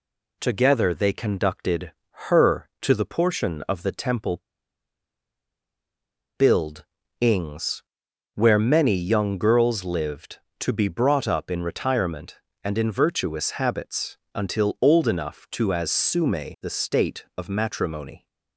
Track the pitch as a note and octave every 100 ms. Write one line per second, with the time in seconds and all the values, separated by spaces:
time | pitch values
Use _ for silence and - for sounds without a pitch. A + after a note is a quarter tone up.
0 | _ _ _ _ B2+ G2+ B2+ B2+ F#2+ E2
1 | G2+ F#2+ A2 G2 G2 - - E2 E2+ _
2 | _ - - E3+ A2+ D#2+ - _ - G#2+
3 | G2+ - F3+ F3 G2 D#2+ - F2 F#2+ -
4 | C3 A#2+ G#2 F2+ _ _ _ _ _ _
5 | _ _ _ _ _ _ _ _ _ _
6 | _ _ _ _ C3+ G2+ D#2 D#2 _ _
7 | _ _ A#2 G2 D#2+ D2+ - - _ _
8 | _ _ _ - A2+ G#2+ A2 D#3 C#3 F#2+
9 | F2 G#2+ G#2 F#2+ G#2+ A#2+ A#2+ A2 F#2 F2
10 | D2+ D2 - - _ _ - A2 G2+ E2+
11 | B2+ C#3+ A2+ E2 - F2 E2+ - C3 B2+
12 | F2+ D#2 D#2 - _ _ G2+ G#2 A2+ G2+
13 | D#3+ - E2+ D#2 - - C3 F2 - -
14 | - - _ - G2 A2 G#2 - C3+ E3
15 | C3 F2 D2+ - - - G#2+ F2 E2 -
16 | - F3 D3+ E2 C#2 - F2 - - C#3
17 | F2+ - - - F2+ G2+ A2 - E2+ D#2
18 | C#2 - _ _ _